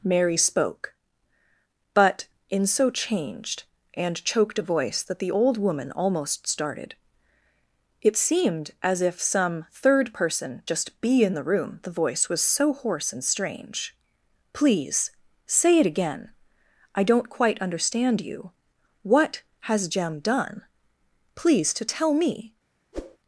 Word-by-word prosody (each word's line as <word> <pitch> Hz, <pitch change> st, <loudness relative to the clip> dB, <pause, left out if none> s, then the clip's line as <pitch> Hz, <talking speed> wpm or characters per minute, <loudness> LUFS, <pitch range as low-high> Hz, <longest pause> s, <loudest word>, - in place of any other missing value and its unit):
Mary 180 Hz, -2 st, +2 dB
spoke, 170 Hz, -, +1 dB, 1.0 s
but 195 Hz, -2 st, +4 dB, 0.2 s
in 195 Hz, 0 st, 0 dB
so 250 Hz, +6 st, +3 dB
changed 200 Hz, -, -4 dB, 0.3 s
and 175 Hz, -1 st, -4 dB
choked 215 Hz, +1 st, +1 dB
a -, -, -1 dB
voice 170 Hz, -4 st, -1 dB
that 185 Hz, -2 st, -8 dB
the 190 Hz, -2 st, -3 dB
old 235 Hz, +6 st, +2 dB
woman 185 Hz, -11 st, -2 dB
almost 175 Hz, -5 st, -2 dB
started. -, -, -4 dB, 1.1 s
It 430 Hz, -, +3 dB
seemed 185 Hz, -, +1 dB
as 185 Hz, 0 st, 0 dB
if 180 Hz, 0 st, -1 dB
some 175 Hz, -5 st, 0 dB
third 270 Hz, -3 st, +3 dB
person 160 Hz, -7 st, -3 dB
just 165 Hz, -, -4 dB
be 240 Hz, 0 st, +4 dB
in 190 Hz, -2 st, 0 dB
the -, -, -6 dB
room, 210 Hz, -1 st, -2 dB
the 185 Hz, -, -9 dB
voice 170 Hz, -1 st, 0 dB
was 170 Hz, -2 st, 0 dB
so 285 Hz, -, +4 dB
hoarse 220 Hz, -, -3 dB
and 130 Hz, -, -10 dB
strange. 450 Hz, -, -3 dB, 0.6 s
"Please, 285 Hz, -7 st, +1 dB, 0.3 s
say 340 Hz, 0 st, +6 dB
it 305 Hz, -, +5 dB
again. -, -, -4 dB, 0.6 s
I 195 Hz, -, +1 dB
don't 240 Hz, +3 st, +3 dB
quite 225 Hz, -6 st, 0 dB
understand 210 Hz, +6 st, 0 dB
you. 185 Hz, -2 st, -12 dB, 0.5 s
What 270 Hz, +10 st, +3 dB, 0.2 s
has 215 Hz, -5 st, -1 dB
Jem 165 Hz, -3 st, -3 dB
done? 230 Hz, -, -2 dB, 0.7 s
Please 290 Hz, -, +3 dB
to 225 Hz, -, -5 dB
tell 310 Hz, +7 st, 0 dB
me." 225 Hz, -9 st, -2 dB
200 Hz, 135 wpm, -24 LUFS, 175-245 Hz, 1.1 s, say